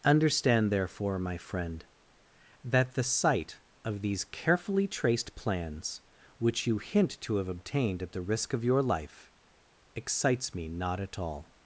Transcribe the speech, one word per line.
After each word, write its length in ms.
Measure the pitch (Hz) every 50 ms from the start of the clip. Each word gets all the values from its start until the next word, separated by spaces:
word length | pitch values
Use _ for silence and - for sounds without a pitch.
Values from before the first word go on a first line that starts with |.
| -
Understand, 680 | 143 147 151 156 151 - - - 135 120 113 110 104
therefore, 480 | 101 98 95 90 - - 104 101 95 92
my 180 | 92 90 87
friend, 480 | 82 - - - 92 87 82 82 80 - - _ _ _ _ _ _ _ _ _ _ - - - _ -
that 320 | 123 131 127 127 127 -
the 80 | 135 123
sight 560 | - - - - 165 135 92 78 - - - _ _ _ _ -
of 160 | 113 107 101
these 240 | 101 104 101 92 -
carefully 640 | _ - - - 160 175 175 - - 196 196 196
traced 480 | 196 - - - 123 117 120 - - -
plans, 680 | - - 113 95 87 85 78 76 78 - - - - _ _ _ _ - - - -
which 260 | 117 117 113 - -
you 140 | 120 110 104
hint 400 | - - - 208 190 - - -
to 140 | - - 110
have 120 | 101 95
obtained 540 | 92 90 87 - - - 143 131 104 92 87
at 100 | 92 87
the 100 | - 95
risk 320 | 90 92 110 113 - - -
of 100 | 117 113
your 180 | 120 127 135
life, 500 | 139 123 98 80 78 - - - - - _ _ _ _ _ _ _ _ _ _ _ _ _
excites 600 | 113 - - - - - 139 127 127 - - -
me 120 | 90 82
not 320 | 80 82 87 90 90 90 95
at 200 | 98 95 - -
all." 320 | 87 82 76 73 80 - _ _ _